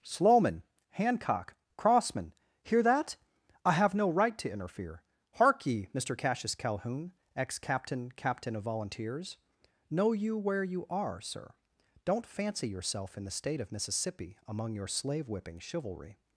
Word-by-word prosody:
Sloman! 205 - +6 0.3
Hancock! 235 +5 0 0.2
Crossman! 205 - +4 0.3
hear 230 +1 +5
that? 250 +6 +4 0.5
I - - +6
have 205 -1 +5
no 205 -1 +3
right 210 +7 +4
to - - -4
interfere! 90 -4 -10 0.3
Hark - - +6
ye, 110 -7 -1
Mister 130 -2 -2
Cassius - - 0
Calhoun, 120 - -4 0.2
ex 130 - -2
captain 130 -2 -3
captain 125 -2 -3
of 105 - -5
volunteers! 110 - -6 0.5
Know 195 +8 +4
you 220 0 0
where 200 -2 +1
you 180 -2 -4
are, 195 +4 -3
sir? - - -9 0.5
Don't 205 +6 0
fancy 200 -9 -3
yourself 95 0 -4
in 100 - -8
the 95 - -9
state 150 +9 -3
of - - -7
Mississippi 105 - -2
among 110 0 -5
your 100 -2 -7
slave 145 0 -2
whipping 90 -5 -8
chivalry. 95 - -8
135 Hz, 145 wpm, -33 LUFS, -, 0.5 s, Sloman